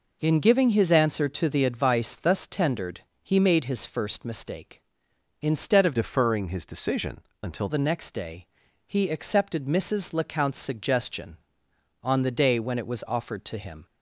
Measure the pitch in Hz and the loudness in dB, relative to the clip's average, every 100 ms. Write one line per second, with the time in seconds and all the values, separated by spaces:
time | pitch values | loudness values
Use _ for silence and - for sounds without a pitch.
0 | _ _ 160 160 202 240 254 208 180 165 | _ _ 2 4 6 6 4 4 6 6
1 | 156 - 143 - 160 143 131 120 131 120 | 4 2 -4 0 0 2 2 2 2 2
2 | 113 - 170 190 - - 160 110 90 - | 0 -2 0 0 -2 -2 0 0 -6 -10
3 | _ _ - 190 190 165 123 123 - - | _ _ 0 2 4 2 0 -6 -4 -4
4 | 104 - 117 110 - 82 - - _ _ | -4 -6 -8 -10 -10 -12 -12 -20 _ _
5 | _ _ _ _ 151 156 - 202 180 123 | _ _ _ _ -2 -2 4 4 4 0
6 | 104 - 120 107 92 90 - 92 - 262 | 0 0 2 0 -2 -6 -6 -6 -4 -4
7 | 80 55 _ _ - - 101 147 143 165 | -4 -8 _ _ -12 -4 -2 0 -2 -4
8 | - 113 85 85 - _ _ _ _ 202 | -6 -8 -8 -12 -18 _ _ _ _ -2
9 | 196 156 - 202 202 165 135 170 - 208 | -2 -4 0 0 0 -4 0 -2 0 -6
10 | 180 160 160 156 143 135 - 117 - 127 | -2 -4 -4 -2 -2 -2 -8 -6 0 0
11 | - - 76 82 _ _ _ _ _ _ | 0 -10 -12 -18 _ _ _ _ _ _
12 | 127 135 131 120 139 120 113 123 95 120 | 0 0 0 2 2 2 -2 -4 -4 -8
13 | - 117 - 104 - 107 92 78 87 _ | -4 -4 -4 -10 -8 -10 -10 -14 -18 _